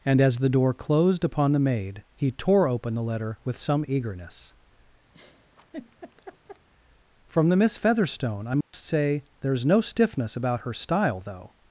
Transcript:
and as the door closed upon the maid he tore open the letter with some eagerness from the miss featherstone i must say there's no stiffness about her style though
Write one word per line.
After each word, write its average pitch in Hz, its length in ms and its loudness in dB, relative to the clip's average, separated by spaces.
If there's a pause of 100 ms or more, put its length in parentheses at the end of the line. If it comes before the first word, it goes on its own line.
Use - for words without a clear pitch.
and 135 140 4
as 135 180 4
the 131 120 0
door 131 240 2
closed 165 500 2
upon 147 280 0
the 147 80 4
maid 104 440 -2 (120)
he 139 160 0
tore 190 360 2
open 120 280 -2
the 117 80 -2
letter 113 400 -4
with 123 140 -4
some 151 300 -2
eagerness 110 680 -8 (2750)
from 165 220 2
the 180 80 4
miss 214 200 4
featherstone 135 720 -2
i 127 100 -2
must - 320 -2
say 147 380 0 (160)
there's 131 240 0
no 180 160 4
stiffness 214 560 -2
about 120 260 -2
her 120 120 -8
style 165 500 -2
though 95 280 -14 (180)